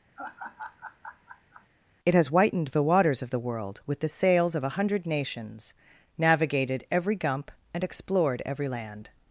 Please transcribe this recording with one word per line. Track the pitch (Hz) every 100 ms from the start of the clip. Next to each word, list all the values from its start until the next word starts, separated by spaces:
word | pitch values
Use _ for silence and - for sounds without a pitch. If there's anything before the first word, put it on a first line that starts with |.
| _ - - - - - - _ - _ - - _ - _ - _ _ _ _
It | 175
has | 175 139
whitened | 165 214 185 147
the | 156
waters | 147 185 170 131
of | 123
the | 123
world | 120 117 98 101 -
with | 143
the | 156
sails | - 190 180 170 156
of |
a | 131
hundred | 180 202 202 165
nations, | 151 135 - 110 110 - - _ _ _ -
navigated | 160 160 151 139 127 131 -
every | 175 175
gump | 208 147 135 - - _
and | 175
explored | 180 - - 196 151 123
every | - 139 139
land. | 123 110 104 107 _ _